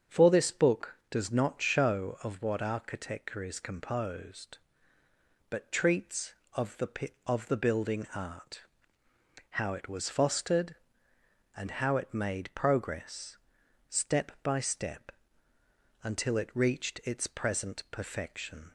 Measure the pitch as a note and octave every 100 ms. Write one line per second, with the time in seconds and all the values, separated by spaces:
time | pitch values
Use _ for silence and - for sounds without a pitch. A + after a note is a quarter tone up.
0 | _ - F3 F3 - - D3 A2 - -
1 | _ A#2 G2 A#2+ C#3 - - - C3 G2
2 | F#2+ - A#2 F#2+ A2 G#2 G#2+ A#2 - A#2
3 | - A2 - G#2 F#2 - - F2+ - A#2+
4 | G#2+ E2+ - - - - _ _ _ _
5 | _ _ _ _ _ A2 _ - F3 F3
6 | - - - - _ - A2+ - A#2+ -
7 | C#3 _ - A#2+ A2+ A2+ A#2+ A2 G#2+ A2
8 | G#2 G2+ F2+ F2 - - - _ _ _
9 | _ _ _ - _ - G#2 F#2+ - F#2+
10 | - - C#3+ - - E3+ E3+ - _ _
11 | _ _ _ _ _ - F#2+ - C3+ C3+
12 | - A2 G2+ F#2+ F#2+ - C#3 C3+ - E2
13 | - - - - _ _ _ _ _ -
14 | - D3 - - C#3+ C3+ - - F2 D#2+
15 | - _ _ _ _ _ _ _ _ _
16 | A2 G#2+ - A2+ G2 B2 B2+ C3+ - -
17 | - A#2+ - - A#2 G2 G2 F#2 - -
18 | - - E2+ - - D#2+ E2